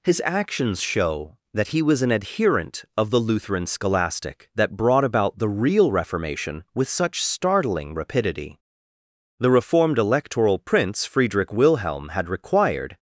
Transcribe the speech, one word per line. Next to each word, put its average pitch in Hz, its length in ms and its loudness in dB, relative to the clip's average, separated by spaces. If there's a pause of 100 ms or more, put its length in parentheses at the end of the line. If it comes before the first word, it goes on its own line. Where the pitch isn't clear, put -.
His 180 220 0
actions 139 560 -2
show 78 560 -2 (160)
that 104 140 0
he 160 160 0
was 147 180 4
an 123 100 2
adherent 113 760 0 (120)
of 107 140 0
the 123 80 4
Lutheran 104 480 -2
scholastic, 90 880 -4
that 104 220 0
brought 123 260 4
about 107 360 0
the 110 100 0
real 139 420 2
Reformation 80 840 -4
with 131 140 -2
such - 360 -4
startling 117 720 -2
rapidity. 80 680 -4 (840)
The 127 100 4
reformed 156 460 4
Electoral 110 600 2
Prince 113 480 0
Friedrich 101 460 0
Wilhelm 101 580 0
had 85 200 -4
required 92 680 -2 (180)